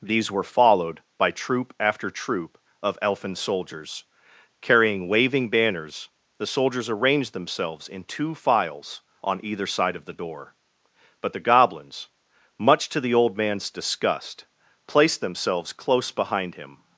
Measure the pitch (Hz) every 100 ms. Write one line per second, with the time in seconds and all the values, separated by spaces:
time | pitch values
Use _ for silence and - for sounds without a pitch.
0 | 98 113 107 98 - - 120 98 82 80
1 | _ _ - - - 127 123 - 107 -
2 | 98 - - 104 82 _ _ _ 101 95
3 | 104 98 98 90 - 95 87 80 73 -
4 | _ _ _ - _ _ - 117 110 98
5 | 90 107 127 135 117 113 113 87 78 -
6 | - _ _ _ 104 - 131 123 113 104
7 | 131 147 123 95 87 - 87 80 - 95
8 | 90 - 156 156 139 113 85 73 - -
9 | _ _ 95 95 107 101 95 - 90 87
10 | 76 85 85 76 69 _ _ _ _ _
11 | _ _ - 95 101 120 117 82 71 -
12 | - _ _ _ _ - 110 151 - 156
13 | 123 120 117 98 107 101 - 90 - -
14 | 107 73 - - _ _ _ _ - 147
15 | 160 - 98 87 110 90 82 - - 127
16 | 117 - 98 101 90 87 71 69 _